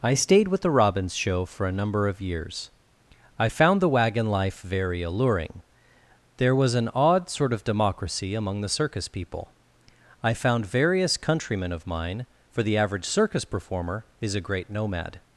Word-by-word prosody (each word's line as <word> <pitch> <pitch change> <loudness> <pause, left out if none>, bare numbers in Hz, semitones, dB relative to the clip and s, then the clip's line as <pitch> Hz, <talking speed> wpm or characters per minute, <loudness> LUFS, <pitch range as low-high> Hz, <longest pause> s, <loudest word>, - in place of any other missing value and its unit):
I 120 +4 +3
stayed 190 +10 +6
with 195 +1 -1
the 180 - +2
Robbins 100 - +3
show 90 -1 -1
for 95 - -5
a 95 - -2
number 100 +1 -1
of 100 0 -5
years. 90 -1 -7 0.7
I 115 0 +2
found 185 - +5
the 180 - +6
wagon 115 -5 +2
life 95 0 -1
very 90 -2 -3
alluring. 95 - -1 0.8
There 130 +1 +4
was 130 -3 +3
an 120 -1 +1
odd 170 +7 +4
sort 140 -7 -1
of 110 -4 -3
democracy 100 -3 -1
among 105 -2 -4
the 100 - -5
circus 140 - -1
people. 90 -4 -10 0.7
I 115 - +3
found 120 -1 +1
various 170 - +2
countrymen 110 - -2
of 85 -1 -11
mine, 85 +6 -6 0.3
for 115 - -1
the 105 -1 +1
average 100 -4 0
circus 215 - +1
performer 95 +1 -6
is 105 -3 -3
a - - -1
great 95 +1 -5
nomad. 105 -5 -5
105 Hz, 170 wpm, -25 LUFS, 95-130 Hz, 0.8 s, stayed